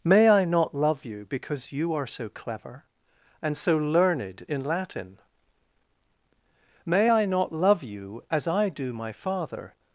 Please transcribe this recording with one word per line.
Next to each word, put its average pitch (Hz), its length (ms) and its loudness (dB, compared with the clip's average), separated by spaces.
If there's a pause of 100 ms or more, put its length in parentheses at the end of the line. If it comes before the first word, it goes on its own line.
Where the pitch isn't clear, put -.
May 208 260 8
I 202 160 6
not 170 280 2
love 147 320 0
you 104 220 -10
because 139 460 -8
you 160 200 -2
are 139 140 -4
so 110 220 -8
clever, 123 540 -12 (580)
and 151 160 -2
so 165 180 2
learned 151 720 0
in 139 160 -4
Latin.'' 135 540 -6 (1700)
May 202 260 4
I 220 140 4
not 185 280 0
love 175 300 4
you 101 480 -10
as 156 160 -2
I 196 220 0
do 135 240 -6
my 113 220 -8
father 143 640 -6 (180)